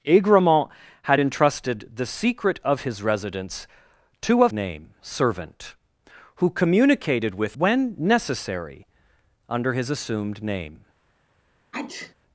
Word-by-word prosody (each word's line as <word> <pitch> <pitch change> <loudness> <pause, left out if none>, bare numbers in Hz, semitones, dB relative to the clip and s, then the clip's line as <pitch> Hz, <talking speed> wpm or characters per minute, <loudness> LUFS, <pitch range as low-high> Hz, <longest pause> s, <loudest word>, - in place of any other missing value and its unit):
Egremont 180 -3 +6 0.3
had 140 0 +4
entrusted 140 -5 0
the 125 +2 -5
secret 215 - -1
of 140 0 0
his 120 -7 -7
residence 100 -3 -4 0.5
to 240 +2 +5
a 240 - +4
name 85 -6 -8
servant - - -4 0.6
who 180 0 +2
communicated 175 - +2
with 110 +2 -4
when 230 - +1
necessary, 110 - -2 0.6
under 120 +2 -2
his 130 +2 -3
assumed 105 -7 -5
name. 90 -7 -8
130 Hz, 100 wpm, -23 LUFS, -, 0.6 s, Egremont